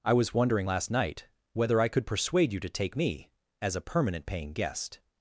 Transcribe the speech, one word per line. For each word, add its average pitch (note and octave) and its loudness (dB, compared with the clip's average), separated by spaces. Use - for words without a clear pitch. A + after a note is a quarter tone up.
"I A2+ 4
was A#2+ 4
wondering A#2 2
last F#2 -2
night A2 -2
whether A2+ 2
I A2+ 4
could B2 0
persuade C#3+ 0
you F#2+ -2
to F2+ -6
take - -4
me A#2 -4
as G2 -2
a F#2 -2
permanent G2 -2
paying D#2 -6
guest." - -6